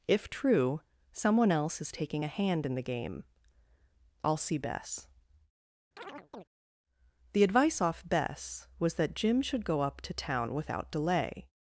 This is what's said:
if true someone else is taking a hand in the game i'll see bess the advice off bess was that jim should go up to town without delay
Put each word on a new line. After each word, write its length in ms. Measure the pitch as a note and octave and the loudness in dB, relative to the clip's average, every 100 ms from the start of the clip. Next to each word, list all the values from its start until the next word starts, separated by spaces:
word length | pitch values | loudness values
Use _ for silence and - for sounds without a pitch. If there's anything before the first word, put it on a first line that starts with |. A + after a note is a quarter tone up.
| - | 2
if 220 | G#3 - | 0 0
true 520 | - C#4 G3 B2+ D3+ _ _ _ | -2 2 4 4 -2 _ _ _
someone 400 | - G#3+ A3+ A3+ | -2 2 6 6
else 300 | D#3+ D3+ - | 4 0 -4
is 100 | D#3 | -10
taking 340 | - D3+ D3+ | -6 -4 -2
a 100 | D3 | -4
hand 320 | - G3 E3 | -2 0 0
in 100 | C#3+ | 0
the 60 | C3 | -4
game 440 | B2+ A#2+ G2 C#2 - _ _ _ _ _ _ _ _ _ | -4 -6 -6 -10 -12 _ _ _ _ _ _ _ _ _
i'll 140 | D3+ D#3 | -2 -2
see 200 | - D3+ | -2 -4
bess 500 | A#2 - - - - - _ _ _ _ _ _ _ - A4 C#4+ - A#3 E3+ _ _ _ _ _ _ _ _ | -4 -6 -8 -14 -14 -20 _ _ _ _ _ _ _ -16 -14 -14 -14 -18 -18 _ _ _ _ _ _ _ _
the 120 | G3+ | 4
advice 380 | G3 A3+ D#4 - | 6 6 4 4
off 260 | E3+ - F3 | 0 0 0
bess 600 | E3+ - C3+ - - - - | 0 0 -6 -12 -14 -16 -2
was 160 | E3 | 0
that 220 | - D#3 - | 2 -2 0
jim 260 | A3 B3 | 2 2
should 240 | C#4 B3+ G3+ | 0 -4 0
go 140 | D#3 | 0
up 220 | C#3 - | 0 -4
to 120 | - | -10
town 400 | F3+ - B2+ A#2 | -8 -4 -2 -2
without 380 | C#3 D#3 - - | -4 -4 -6 -4
delay 560 | D#3 D#3+ F3 B2 - - _ | -2 0 0 0 -8 -16 _